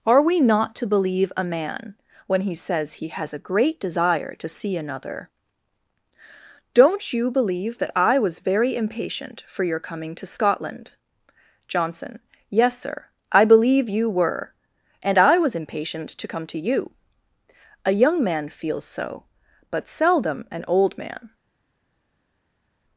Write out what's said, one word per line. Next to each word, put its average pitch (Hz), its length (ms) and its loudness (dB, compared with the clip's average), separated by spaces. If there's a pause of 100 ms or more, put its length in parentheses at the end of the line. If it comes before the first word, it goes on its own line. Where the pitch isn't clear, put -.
Are 254 180 6
we 339 180 2
not 220 360 2
to 233 120 -4
believe 190 500 0
a 190 60 -2
man, 170 500 -6 (320)
when 190 160 0
he 190 140 -4
says 160 380 -4
he 160 160 -8
has 160 260 -8
a 143 100 -12
great 240 340 0
desire 170 560 0
to - 140 -8
see 196 260 -4
another? 147 540 -8 (1400)
Don't 349 400 4
you 240 160 -2
believe 220 480 -2
that - 180 -4
I 196 220 4
was 190 220 0
very 220 360 0
impatient - 720 -8
for - 160 -6
your 165 160 -2
coming 160 360 -10
to - 100 -12
Scotland?' - 680 -4 (720)
JOHNSON. - 500 -4 (320)
'Yes, 240 300 2
sir; - 280 -8 (240)
I 202 140 6
believe 226 460 6
you 220 180 0
were; 180 460 -2 (480)
and 196 160 2
I 247 200 6
was 320 160 0
impatient 160 560 -6
to - 180 -12
come 160 180 -8
to 160 140 -8
you. 220 320 -2 (920)
A 196 80 2
young 269 320 4
man 156 240 -2
feels 147 380 -6
so, - 380 -10 (460)
but 160 160 -6
seldom 233 640 0
an 170 160 -10
old 190 300 2
man.' - 340 -12 (1700)